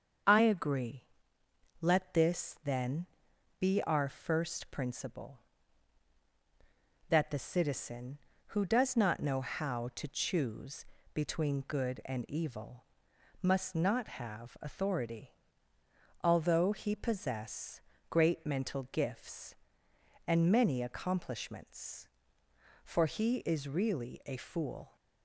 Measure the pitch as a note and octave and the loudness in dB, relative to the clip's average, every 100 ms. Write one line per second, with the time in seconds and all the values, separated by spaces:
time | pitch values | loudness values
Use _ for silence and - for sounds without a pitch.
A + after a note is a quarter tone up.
0 | _ _ - G#3+ A3+ F#3+ D3 C3+ A#2+ B2 | _ _ 6 6 6 4 0 0 -2 -8
1 | _ _ _ _ _ _ _ - E3 F#3 | _ _ _ _ _ _ _ -2 2 2
2 | - E3+ D#3+ F3 - - - C3 B2 D3 | 2 4 4 2 -8 -8 -4 -2 0 -2
3 | F3+ _ _ _ _ _ F#3 F#3+ - D3+ | -6 _ _ _ _ _ 0 2 2 0
4 | C#3 - - D#3+ E3+ - - - B2 - | 0 -4 0 0 0 -8 -8 -6 -4 -4
5 | B2+ - A2+ C3 _ _ _ _ _ _ | -10 -10 -14 -16 _ _ _ _ _ _
6 | _ _ _ _ _ _ - _ _ _ | _ _ _ _ _ _ -20 _ _ _
7 | - D#3 C#3+ C#3+ - F3+ D3+ C3+ - A#2+ | 2 2 2 -4 -2 0 0 -2 -8 -10
8 | B2 C#3+ _ _ - G#3 F#3+ A#3 C4 A#3 | -10 -12 _ _ -4 -2 2 2 4 4
9 | G3 - D3 C3+ C3 - D3 A#2+ A#2+ - | 2 2 0 0 -2 -4 -2 -2 -4 -6
10 | - - - F3 B2+ A2 B2+ - - - | -8 -6 -2 0 0 -4 -12 -14 -16 -20
11 | - - D3 - D3+ C#3 C3+ C#3+ B2+ C3 | -8 -4 -4 0 0 0 -2 -2 -2 -4
12 | - C3 - D#3 D#3+ A2 A2 A#2+ _ _ | -4 -4 -2 -4 -4 -6 -12 -16 _ _
13 | _ _ _ - F3+ F#3+ - D#3+ F3+ A#3+ | _ _ _ -4 2 2 0 0 2 0
14 | A3 - A#2 A2 A#2+ - C#3+ - G3 E3+ | -4 -8 -8 -8 -12 -10 -12 -4 -2 0
15 | A#2 A#2 D3 _ _ _ _ _ _ _ | -2 -8 -12 _ _ _ _ _ _ _
16 | _ - E3+ E3+ D#3+ E3 F#3 G#3 G#3 G#3 | _ -2 4 4 6 4 4 2 -2 -2
17 | - G#3 - A2 A2+ - - - _ _ | -2 -2 -2 -4 -6 -10 -12 -16 _ _
18 | _ E3+ D#3+ F3+ D3+ C#3 C3 C#3 B2+ - | _ 4 4 2 -2 -2 -2 -6 -4 -2
19 | B2 A#2 - - - - _ _ _ _ | -2 -4 -16 -16 -16 -20 _ _ _ _
20 | _ _ - E3+ E3 A3 A3 B2+ B2 - | _ _ 2 4 6 6 4 2 -2 -4
21 | F3+ F#3 - A#2 - G2 - - - - | -2 -2 -2 -6 -6 -10 -14 -16 -14 -14
22 | - _ _ _ _ _ - - - - | -18 _ _ _ _ _ -20 -20 -4 2
23 | D#3+ - A3 B3 - D#3 C#3 D3 A3+ D#3 | 2 2 0 0 0 -2 -2 -2 0 0
24 | A#2+ C3 - C3 - E3+ C#3+ A2+ D3+ _ | -4 -8 -8 -8 -6 -4 -4 -6 -12 _
25 | _ _ | _ _